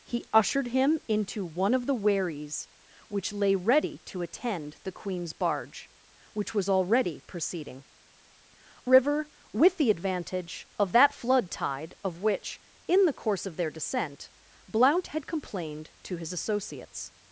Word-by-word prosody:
He 240 Hz, -1 st, -4 dB
ushered 240 Hz, +4 st, +4 dB
him 270 Hz, +6 st, +3 dB
into 210 Hz, -2 st, -1 dB
one 185 Hz, +6 st, 0 dB
of 255 Hz, -1 st, +1 dB
the 275 Hz, -, +1 dB
wherries 185 Hz, -, -1 dB, 0.4 s
which 205 Hz, 0 st, -3 dB
lay 200 Hz, -1 st, +3 dB
ready 235 Hz, +11 st, +2 dB
to 180 Hz, -, -7 dB
attend 170 Hz, -3 st, -5 dB
the 190 Hz, -, -5 dB
Queen's 180 Hz, -4 st, -6 dB
barge, -, -, -3 dB, 0.4 s
which 210 Hz, +1 st, -4 dB
was 200 Hz, -2 st, 0 dB
already 190 Hz, -, +2 dB
proceeding; 155 Hz, -6 st, -6 dB, 1.0 s
river, 290 Hz, +4 st, +5 dB, 0.2 s
with 365 Hz, +4 st, +6 dB
the 275 Hz, -8 st, +4 dB
advantage 180 Hz, -1 st, -3 dB
of 200 Hz, -4 st, +1 dB
that 280 Hz, +4 st, +8 dB
flood 255 Hz, -7 st, +1 dB
tide 140 Hz, +4 st, -4 dB
of 185 Hz, -1 st, -5 dB
which, 215 Hz, -2 st, -1 dB, 0.3 s
in 385 Hz, +2 st, +6 dB
the 320 Hz, -, +4 dB
course 205 Hz, -6 st, -2 dB
of 170 Hz, -, -7 dB
their 170 Hz, -3 st, -1 dB
descent, 160 Hz, -, -4 dB, 0.4 s
Blount 260 Hz, -, +4 dB
had 310 Hz, -2 st, -5 dB
complained 165 Hz, -, -6 dB
to 180 Hz, -, -5 dB
his 165 Hz, +1 st, -6 dB
associates. 205 Hz, +4 st, -4 dB
200 Hz, 145 wpm, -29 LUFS, 175-255 Hz, 1.0 s, that